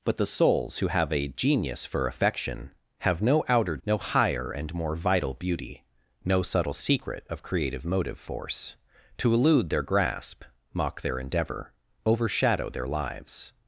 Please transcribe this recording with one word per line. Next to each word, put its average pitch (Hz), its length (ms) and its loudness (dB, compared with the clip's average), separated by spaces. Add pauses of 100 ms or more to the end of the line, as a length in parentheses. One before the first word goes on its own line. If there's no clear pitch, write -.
But 110 140 0
the 107 80 2
souls 90 540 4
who 95 80 2
have 82 260 2
a 71 140 2
"genius 92 580 0
for 67 220 -2
affection" 62 640 -2 (280)
have 87 220 0
no 139 260 4
outer 101 380 2
no 107 100 2
higher 73 560 0
and 76 220 -6
more 80 200 -2
vital 82 380 0
beauty; 85 520 -4 (380)
no 92 200 2
subtle 78 320 2
secret - 540 -2
of - 160 -8
creative 69 420 -2
motive 85 320 0
force - 580 -6 (420)
to 117 160 2
elude 123 360 4
their 76 140 0
grasp, 87 600 -2 (280)
mock 76 280 -2
their 64 180 -2
endeavor, 69 540 -4 (320)
overshadow 110 640 2
their 64 180 -4
lives. 67 640 -4 (160)